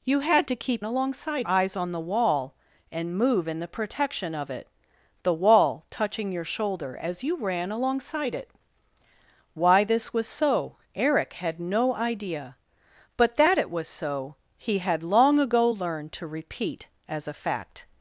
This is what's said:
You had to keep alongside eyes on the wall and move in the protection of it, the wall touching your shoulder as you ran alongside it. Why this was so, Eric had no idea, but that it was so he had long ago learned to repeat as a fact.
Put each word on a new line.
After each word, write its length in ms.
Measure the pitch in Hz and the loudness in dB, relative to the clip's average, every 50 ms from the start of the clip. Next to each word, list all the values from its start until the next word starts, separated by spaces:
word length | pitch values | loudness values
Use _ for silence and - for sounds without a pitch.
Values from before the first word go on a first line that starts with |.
| _ | _
You 180 | 262 277 285 | 0 0 0
had 260 | 277 311 339 294 294 | 2 4 2 2 2
to 80 | - 254 | 0 -4
keep 300 | 240 - - 247 220 214 | -4 -2 -4 -2 -2 -4
alongside 640 | 220 240 262 262 269 262 - - 311 302 285 226 | -4 -2 -2 -2 -2 -4 -6 -6 -6 -4 -4 -2
eyes 300 | - 185 190 190 190 - | 2 2 2 2 0 -2
on 140 | 202 180 175 | -4 -4 -4
the 80 | 175 165 | -4 -6
wall 560 | 160 170 196 233 240 202 151 139 131 143 _ _ _ _ _ _ _ _ | -4 -2 0 2 2 2 2 2 -2 -6 _ _ _ _ _ _ _ _
and 260 | 156 165 165 170 175 | -6 -6 -4 -2 0
move 300 | 190 233 269 254 190 160 | 2 2 4 4 2 0
in 120 | 160 160 160 | 0 -4 -4
the 80 | 170 | -6
protection 680 | 170 - - 214 208 - - 285 269 - - 196 165 160 | -6 -6 -6 -6 -6 -2 -2 -2 -2 -2 -6 -6 -6 -4
of 140 | 151 143 139 | -6 -6 -6
it, 200 | 131 120 - _ _ _ _ _ _ _ _ _ _ _ _ | -6 -10 -10 _ _ _ _ _ _ _ _ _ _ _ _
the 100 | 180 170 | 0 0
wall 520 | 160 180 208 226 208 165 143 120 151 _ _ | 4 6 8 8 8 8 4 2 -4 _ _
touching 420 | - - 220 202 - - 208 196 | -4 -4 -2 -2 -2 -4 -4 -4
your 140 | 185 175 165 | -4 -4 -4
shoulder 520 | - - - 214 202 190 165 156 131 127 - | -6 -4 -2 -2 -2 -2 -4 -6 -8 -8 -6
as 220 | - 170 180 - 240 | -6 -6 -6 -4 -4
you 140 | 285 359 | -4 -4
ran 340 | 320 233 190 180 175 175 190 | -2 -2 -2 -2 -2 -2 -4
alongside 640 | 214 233 254 262 262 269 - - - 302 302 254 175 | -2 -2 -2 -2 -2 -4 -6 -6 -6 -4 -4 -4 -4
it. 160 | 135 - _ _ _ _ _ _ _ _ _ _ _ _ _ _ _ _ _ _ _ _ _ _ | -6 -8 _ _ _ _ _ _ _ _ _ _ _ _ _ _ _ _ _ _ _ _ _ _
Why 300 | 160 165 180 185 196 208 | 2 4 6 6 6 6
this 300 | 196 226 226 - - - | 4 0 0 0 -2 -4
was 140 | 226 226 | -4 -4
so, 500 | - - - 302 294 254 180 113 139 - _ _ _ _ | -4 -2 0 2 2 2 2 0 -4 -12 _ _ _ _
Eric 380 | 175 233 285 294 190 131 _ - | -2 0 2 2 2 0 _ -8
had 260 | - 180 170 160 170 | -4 -4 -4 -4 -4
no 360 | 170 180 196 220 247 254 220 | -4 -2 0 2 2 0 0
idea, 600 | - 233 233 233 202 208 185 160 147 139 123 - _ _ _ _ _ _ _ _ - _ _ _ | -2 -4 -4 -4 -6 -6 -6 -6 -6 -8 -12 -16 _ _ _ _ _ _ _ _ -20 _ _ _
but 200 | - 240 233 - | 2 2 2 6
that 200 | - 294 339 381 | 4 4 4 4
it 140 | 320 185 120 | 2 0 -2
was 160 | 170 170 165 | -4 -6 -6
so 480 | - - - 170 147 143 139 135 147 151 _ _ _ _ | -6 -8 -6 -4 -2 -2 -2 -4 -6 -12 _ _ _ _
he 220 | _ - - 208 190 | _ -2 -2 -2 0
had 240 | 175 196 170 160 160 | 2 0 0 0 0
long 360 | 170 190 226 262 285 294 294 | 2 6 6 6 6 6 4
ago 300 | 285 233 233 233 233 | 4 4 4 4 4
learned 440 | 233 226 196 180 175 165 156 151 156 - | 2 2 0 -4 -4 -4 -6 -8 -10 -10
to 120 | - 175 | -10 -10
repeat 600 | 151 156 160 160 _ - - 233 165 120 - - _ _ _ _ | -8 -8 -8 -8 _ -8 -4 -4 -4 -4 -6 -14 _ _ _ _
as 200 | - 156 151 - | -8 -8 -6 -6
a 60 | 151 147 | -8 -10
fact. 520 | - - 170 139 113 98 _ _ - - _ _ _ | -6 -4 -4 -2 -4 -6 _ _ -18 -18 _ _ _